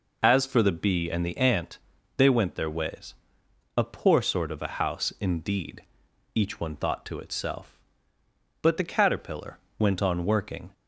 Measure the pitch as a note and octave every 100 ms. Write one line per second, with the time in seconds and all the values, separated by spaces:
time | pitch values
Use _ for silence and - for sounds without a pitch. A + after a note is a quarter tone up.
0 | _ _ A2+ C3+ - B2 G2+ F2 G#2 F2+
1 | E2+ F2 F2 - B2+ F#2+ E2 - _ _
2 | _ - C3+ A#2+ F2+ - D#2+ D#2 D#2 -
3 | - - _ _ _ _ _ - A#2 -
4 | F#3+ D3+ - F2+ D#2 D#2 D#2 - D#2 D2+
5 | - - G2 E2+ D2+ G2+ - - - _
6 | _ _ _ A2+ G2+ - E2 D2+ E2 -
7 | - D2+ - - D#2+ - - _ _ _
8 | _ _ _ _ _ _ E3 D#3+ E3+ -
9 | G3 G#2+ - D2+ - - _ _ G#2+ F#2+
10 | G2 F2 F2 G#2+ F#2+ D#2+ F2 -